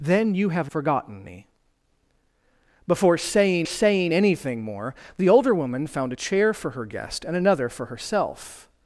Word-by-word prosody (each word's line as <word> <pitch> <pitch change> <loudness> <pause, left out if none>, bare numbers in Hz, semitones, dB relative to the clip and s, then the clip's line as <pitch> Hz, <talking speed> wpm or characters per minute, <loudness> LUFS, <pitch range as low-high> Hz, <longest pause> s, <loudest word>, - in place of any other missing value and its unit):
"Then 195 +8 +2
you 200 +2 0
have 165 -5 -3
forgotten 140 -10 -3
me?" 95 +1 -20 1.4
Before 175 -1 +3
saying 175 -1 +2
saying 180 0 +2
anything 160 - +1
more 110 +4 -9 0.2
the 185 0 +2
older 245 +2 +6
woman 140 -2 -3
found 130 -4 -5
a - - -6
chair 205 - +1
for 160 -6 -7
her 125 -4 -9
guest 105 - -9
and 170 - -4
another 180 -9 +2
for 125 +1 -10
herself. 120 - -6
165 Hz, 155 wpm, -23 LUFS, 125-190 Hz, 1.4 s, older